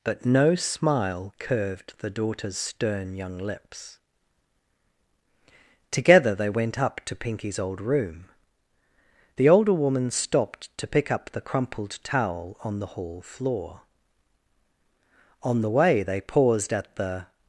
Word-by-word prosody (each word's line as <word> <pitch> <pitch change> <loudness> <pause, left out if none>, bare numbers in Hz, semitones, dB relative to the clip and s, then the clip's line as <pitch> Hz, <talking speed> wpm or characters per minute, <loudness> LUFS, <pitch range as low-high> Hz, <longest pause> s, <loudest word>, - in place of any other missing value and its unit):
But - - -4
no 135 +7 +6
smile 105 - -1
curved 100 -7 -4
the 105 - -6
daughter's 110 -2 -5
stern 95 -1 -4
young 95 -1 -9
lips. 100 +1 -10 1.9
Together 140 - +8
they 105 +1 -2
went 115 +3 -2
up 130 - -1
to - - -6
Pinky's 110 -4 -6
old 95 0 -5
room 100 - -2 1.1
(the 135 +4 +6
older 205 +3 +8
woman 135 -6 +1
stopped - - -1
to - - -6
pick - - +1
up - - -4
the - - -7
crumpled 120 -6 -5
towel 95 -8 -3
on 105 -2 -6
the 100 -3 -10
hall 85 +1 -9
floor). 130 +6 -6 1.6
On 120 -2 +1
the 110 -1 -1
way 135 - +5
they 95 0 -4
paused 115 -3 +2
at 105 -3 -4
the 95 -3 -5
110 Hz, 130 wpm, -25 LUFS, 95-130 Hz, 1.9 s, Together